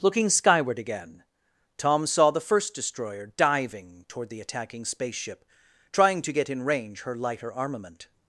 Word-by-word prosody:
Looking 210 +2 +3
skyward 165 - +5
again, 100 -7 -10 0.5
Tom 150 +1 +2
saw 155 -1 +6
the 165 +1 -3
first 210 +5 +1
destroyer 100 - -6
diving 105 -6 -1
toward 120 -1 -10
the 110 -1 -12
attacking 115 0 -9
spaceship, 120 0 -6 0.5
trying 195 -3 +5
to 150 -1 -5
get 145 -2 0
in 130 -2 -5
range 125 -9 -3
her 125 -1 -7
lighter 120 -1 -6
armament. 120 -11 -8
130 Hz, 150 wpm, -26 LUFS, 110-155 Hz, 0.5 s, saw